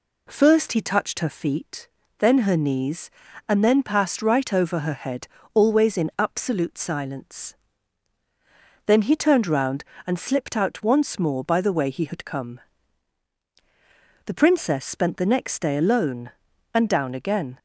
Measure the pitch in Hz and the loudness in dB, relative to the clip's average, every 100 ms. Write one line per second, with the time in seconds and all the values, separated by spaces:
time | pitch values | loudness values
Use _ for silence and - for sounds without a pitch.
0 | _ _ - - 294 320 - 226 - 196 | _ _ -20 4 6 6 2 -4 0 -2
1 | - - 160 - 156 143 - - - _ | -2 -4 -4 -2 -4 -4 -6 -18 -20 _
2 | _ _ 214 269 196 175 143 131 131 170 | _ _ 4 4 2 2 0 -2 -2 -6
3 | - _ - - - 202 220 269 254 208 | -12 _ -20 -18 -2 2 4 2 2 -2
4 | 185 - 220 247 262 190 175 165 151 139 | -2 -2 0 0 0 0 0 -2 -4 -6
5 | 135 127 - _ _ 220 220 214 220 185 | -8 -8 -12 _ _ 2 4 4 2 0
6 | 160 - 214 - - 208 170 - - 147 | -4 -2 -4 -4 -4 -2 -4 -6 -6 -6
7 | 139 135 - - - _ _ _ _ _ | -6 -10 -14 -18 -18 _ _ _ _ _
8 | _ _ _ _ _ _ _ _ - 214 | _ _ _ _ _ _ _ _ 4 4
9 | 208 311 302 269 190 147 131 143 - - | 4 2 4 2 2 0 0 -4 -10 -14
10 | - 180 - 269 - 226 196 - 214 294 | -6 -6 -2 -2 -2 -2 -2 -2 2 2
11 | 285 - 160 131 131 170 202 165 139 131 | 2 -2 -2 -2 -2 0 0 0 -2 -2
12 | 151 175 - 147 120 120 _ _ _ _ | -6 -6 -8 -8 -8 -14 _ _ _ _
13 | _ _ _ _ _ _ _ _ _ _ | _ _ _ _ _ _ _ _ _ _
14 | _ _ - 180 320 359 - 139 - - | _ _ -12 2 4 4 0 -4 -4 -2
15 | 175 - 185 262 - - 160 143 175 247 | -2 0 0 0 -2 -4 -2 0 2 2
16 | 160 123 120 _ _ _ _ 226 226 160 | -2 -6 -12 _ _ _ _ -2 0 0
17 | 131 127 190 202 135 127 | -2 -6 -4 -4 -4 -10